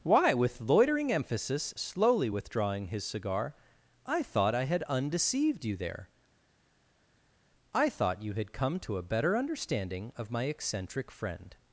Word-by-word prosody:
"Why," - - +7
with 125 0 +1
loitering 290 - +5
emphasis, 135 - -1
slowly 220 - +3
withdrawing 100 -1 -2
his 105 0 -5
cigar, 105 +6 -3 0.5
"I 335 - +1
thought 110 - +2
I 125 - +1
had 175 +5 0
undeceived 165 - +1
you 105 -2 -1
there. - - -7 1.7
I - - +5
thought 90 +3 -1
you 105 -1 -5
had 110 -1 -4
come 135 +9 -1
to 105 - -5
a - - -4
better 115 - +1
understanding 115 - -3
of 115 -2 -7
my 120 0 -2
eccentric 110 -9 -4
friend." - - -8
120 Hz, 145 wpm, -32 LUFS, 105-170 Hz, 1.7 s, Why